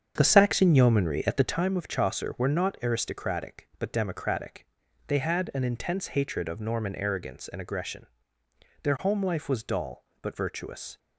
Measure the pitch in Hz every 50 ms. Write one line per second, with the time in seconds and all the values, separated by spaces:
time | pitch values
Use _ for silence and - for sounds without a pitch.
0 | _ _ _ - - - - 202 202 202 - - 196 180 156 135 123 123 117 107
1 | 92 80 71 76 - 101 - - 131 - - - 180 190 190 180 - - - -
2 | 110 95 - - - - - - 123 139 147 170 185 196 - - - 120 117 113
3 | - - - - - 104 90 85 - - _ - - _ - _ - 110 - 113
4 | 110 98 90 - - 110 92 - - - _ - - _ _ _ _ _ _ _
5 | _ - 143 143 131 156 170 180 180 - - 135 127 123 120 - - - 180 196
6 | - - - 143 139 - - 98 85 90 85 107 107 110 117 113 110 98 98 -
7 | 98 104 98 92 82 69 64 - - - - 92 90 - 101 92 - - - -
8 | - _ _ _ _ _ _ _ _ _ _ _ - _ _ _ - 143 143 -
9 | - 196 214 202 196 185 175 151 - - 139 113 - - 107 90 78 65 62 -
10 | _ _ _ _ - 101 - - 98 90 - - - - - - - - - _
11 | _ _ _